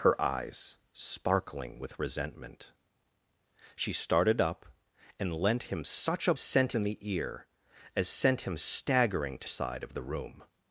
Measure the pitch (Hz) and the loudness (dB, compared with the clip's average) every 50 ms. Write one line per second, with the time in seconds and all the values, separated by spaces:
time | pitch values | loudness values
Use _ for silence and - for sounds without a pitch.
0 | - 95 - - 73 69 67 64 60 57 58 - - - - _ _ _ _ - | 6 6 4 6 0 0 0 -2 -4 -6 -8 -8 -8 -8 -10 _ _ _ _ -8
1 | - - - - _ 95 92 95 - - - 69 65 58 57 60 65 - - - | -8 -8 -8 -2 _ 4 4 4 2 -2 -8 -6 -6 -8 -6 -8 -8 -8 -4 -4
2 | 76 69 - 76 69 69 62 - 62 62 - _ - - _ _ _ _ _ _ | -4 -2 -2 -2 -4 -4 -6 -10 -14 -14 -14 _ -18 -20 _ _ _ _ _ _
3 | _ _ _ _ _ _ _ _ _ _ _ _ - - - - - 107 92 - | _ _ _ _ _ _ _ _ _ _ _ _ -20 -20 -8 -6 -4 -4 -2 -4
4 | - - - 82 92 107 113 120 95 82 85 _ - - - _ _ _ _ _ | 0 2 4 6 6 6 4 4 2 2 0 _ -12 -20 -20 _ _ _ _ _
5 | - - _ - 104 87 82 80 87 104 117 120 - - 98 82 71 - - - | -20 -20 _ -4 -2 -2 0 2 2 2 2 2 -2 -4 -4 -4 -2 -4 -4 -2
6 | - - 170 - - - 151 - - - - 147 131 127 - 113 208 208 107 - | -2 -2 -2 0 2 2 2 2 0 2 4 2 2 4 2 0 0 0 -2 -4
7 | 101 104 95 85 71 60 57 - - _ _ _ _ _ _ - - - _ 98 | -4 -2 -2 -2 -2 -4 -6 -10 -14 _ _ _ _ _ _ -20 -20 -4 _ 0
8 | 92 - - - - 131 131 - - 101 87 78 - - - - - - 131 127 | 0 0 0 2 4 2 2 2 -2 -4 -4 -2 -2 -2 -2 -2 0 2 4 4
9 | 123 110 92 80 73 69 67 - - - - - - 62 64 64 64 - - 71 | 4 4 2 -2 -2 -2 -4 -6 -6 -6 -4 -4 -4 -4 -4 -6 -8 -6 -6 -6
10 | 64 65 73 73 65 60 64 69 - _ _ _ _ _ | -4 -4 -4 -4 -4 -8 -12 -16 -20 _ _ _ _ _